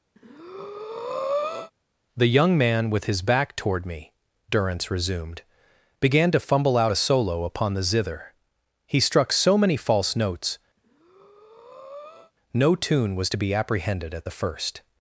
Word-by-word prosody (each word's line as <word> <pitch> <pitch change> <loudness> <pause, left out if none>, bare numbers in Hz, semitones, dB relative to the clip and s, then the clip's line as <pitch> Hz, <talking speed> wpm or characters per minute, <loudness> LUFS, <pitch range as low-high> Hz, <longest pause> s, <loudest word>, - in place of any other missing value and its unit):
"The 120 0 +4
young 150 +8 +5
man 115 -3 +2
with 105 -2 -2
his 100 -5 -2
back 130 +7 +1
toward 95 -4 -3
me," 80 -2 -12 0.4
Durrance 95 -5 -1
resumed, 85 -3 -4 0.6
"began 150 +6 +4
to 155 - +4
fumble 140 -2 +2
out 115 -2 +3
a 100 - -1
solo 95 -10 +1
upon 100 +4 -3
the 95 -1 -3
zither. 110 +2 -2 0.5
He - - 0
struck - - +3
so 190 +3 +5
many 200 -7 +3
false 100 -5 0
notes, 100 -7 -2 1.9
no 140 +8 +3
tune 125 - 0
was 95 -1 -1
to - - -3
be 100 -1 -2
apprehended 100 -6 -3
at 80 - -11
the - - -9
first. - - -5
110 Hz, 135 wpm, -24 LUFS, 95-130 Hz, 1.9 s, young